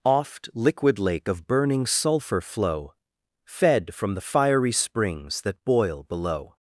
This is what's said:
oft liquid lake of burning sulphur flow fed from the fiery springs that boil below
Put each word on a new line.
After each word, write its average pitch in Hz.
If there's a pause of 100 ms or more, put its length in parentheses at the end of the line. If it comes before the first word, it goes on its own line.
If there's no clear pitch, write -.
oft 139
liquid 131
lake 92
of 87
burning 135
sulphur 151
flow 80 (500)
fed 135
from 98
the 92
fiery 139
springs 82
that 98
boil 98
below 85 (180)